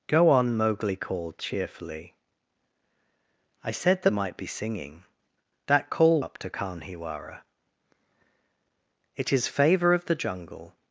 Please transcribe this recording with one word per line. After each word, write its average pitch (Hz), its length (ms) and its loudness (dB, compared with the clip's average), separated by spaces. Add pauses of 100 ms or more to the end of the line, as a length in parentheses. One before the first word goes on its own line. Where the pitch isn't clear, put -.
"Go 165 220 6
on," 123 280 4
Mowgli 110 380 2
called 85 420 -6
cheerfully. 82 760 -8 (1500)
"I 117 80 -4
said 185 320 0
there - 80 6
might 101 260 -4
be 92 100 -10
singing. 85 560 -8 (640)
That 143 220 2
call 165 320 4
up - 200 -6
to - 100 -8
Khanhiwara. 82 920 -8 (1700)
It - 180 -2
is 123 140 0
Favour 175 460 2
of 175 120 -2
the 165 100 0
Jungle." 87 640 -10 (140)